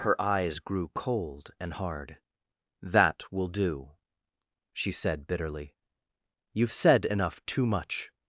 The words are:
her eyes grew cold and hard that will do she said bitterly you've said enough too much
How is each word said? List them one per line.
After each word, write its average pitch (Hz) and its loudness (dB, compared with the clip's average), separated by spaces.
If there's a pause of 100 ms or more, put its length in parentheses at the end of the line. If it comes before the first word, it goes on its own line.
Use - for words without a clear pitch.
her 107 4
eyes 95 2
grew 90 -2
cold 82 -4
and 85 -6
hard 78 -6 (600)
that 92 2
will 92 0
do 78 -2 (760)
she - -4
said 76 -2
bitterly 76 -4 (800)
you've 113 2
said 131 4
enough 98 -2
too 131 0
much - -2 (180)